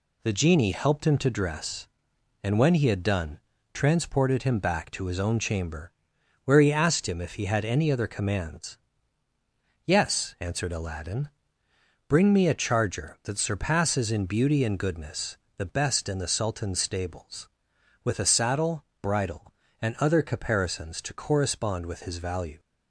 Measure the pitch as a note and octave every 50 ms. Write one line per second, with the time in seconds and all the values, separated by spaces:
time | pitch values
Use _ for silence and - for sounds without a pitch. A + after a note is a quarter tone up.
0 | _ _ _ _ _ A#2 G#2 G2 C3+ D#3+ F#3 E3 A#2 G2 F2+ - - C#3 D3+ -
1 | - D#3+ D3 C3+ - C3+ G#2+ G#2 F#2+ E2+ D#2 - - - - - - _ _ _
2 | _ _ _ _ _ _ _ _ - G2+ G#2 G#2+ B2+ D#3+ F3+ D#3 D3 B2 G2+ F#2
3 | F2 G#2 G2+ F#2 E2 D#2 D#2 - _ _ _ _ _ _ _ - - C#3 E3 E3+
4 | - - - C#3 C3 C3 C3 B2 - C3+ B2 G#2 F2+ F2+ E2+ D#2+ - - - -
5 | F#2+ F2+ F2+ F#2 G2 G#2+ A#2 A2+ - - A2+ F#2+ F2+ E2 D#2+ D#2 E2 - _ _
6 | _ _ _ _ _ _ _ _ _ - C3+ D3+ D3 C#3+ D3 D3+ D#3+ E3+ - -
7 | - - F2 E2 F2 - - - G#2 F#2 A2 G#2 G2+ A2 A#2+ D3 D#3+ D#3 C#3 A#2+
8 | A2 - - - G#2 G2 G2+ G2 E2+ D#2+ D2+ E2 - - - _ _ _ _ _
9 | _ _ _ _ _ _ _ _ _ _ _ _ _ _ _ _ _ - F3+ G#3
10 | F3 - - - - - - _ F2 F2 E2+ - G#2+ F2 E2+ E2 E2 E2 D#2 D#2
11 | D#2 F2 G2 B2 D3 D3 _ _ _ _ _ _ _ _ _ _ _ _ _ _
12 | _ _ C#3 D#3+ F#3+ G#3 G3+ G3 F#3 E3 - - - - A#2+ A2+ A2+ F#2+ - -
13 | D#2 E2 - _ _ - G#2 - - - G#2 F#2+ - - D#3 E3+ E3+ - - C#3
14 | A#2 G#2+ A2+ G#2 G2 F2 G2+ A2 B2+ C#3+ D3+ C#3+ B2+ A2 G2+ F2+ - F#2+ E2+ D#2+
15 | D2+ D#2 - - - - - _ _ _ _ - G2 F2 _ C3+ D3 C3+ - -
16 | - - F#2+ F#2+ F2+ - - - A2+ A2 A2 - A2+ G2 F#2 - - - - F#2+
17 | F#2 E2+ E2+ - - _ - - - _ _ _ _ _ _ _ _ _ _ _
18 | _ B2 - - G2+ - - - A#2 A#2+ C3+ D3 D#3+ E3 E3 D3 _ _ _ _
19 | - G2 G2+ G#2 G2 F2+ F2 E2 _ - _ _ _ _ _ _ - A2+ A#2 -
20 | C#3+ D3+ E3 D#3+ D3 - B2+ - - - A2+ G2+ F#2 F2 - - E2 D#2+ E2 -
21 | - - - - - - D3+ D3 C#3+ - - - A2+ G#2+ F#2+ F2 E2+ E2+ E2+ -
22 | - F#2+ E2+ F2 F2 F2 F2 F#2 F2+ D#2 D2 - _ _ _ _ _ _